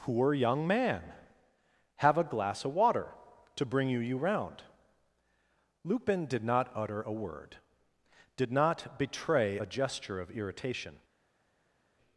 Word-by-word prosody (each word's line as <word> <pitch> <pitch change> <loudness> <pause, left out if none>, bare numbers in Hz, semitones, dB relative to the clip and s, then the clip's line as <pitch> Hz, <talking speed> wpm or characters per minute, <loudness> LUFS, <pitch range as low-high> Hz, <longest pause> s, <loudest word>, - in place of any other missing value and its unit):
Poor 130 +3 +2
young 130 +2 +2
man! 210 +8 +2 0.9
Have 145 +2 +6
a 170 - +5
glass 100 -9 -3
of 135 - -2
water, - - +4 0.5
to - - -1
bring 135 0 +1
you 125 -2 0
you 125 +2 -2
round!" 185 +8 -1 1.2
Lupin 200 -2 0
did 125 -6 -3
not 125 +2 +2
utter 110 -1 -4
a 110 - -8
word, 110 -1 -9 0.8
did 130 -2 0
not 150 +5 +1
betray 110 -7 +1
a 105 +1 -3
gesture 130 0 -3
of 90 - -10
irritation. 110 +4 -6
130 Hz, 130 wpm, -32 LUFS, 110-150 Hz, 1.2 s, Have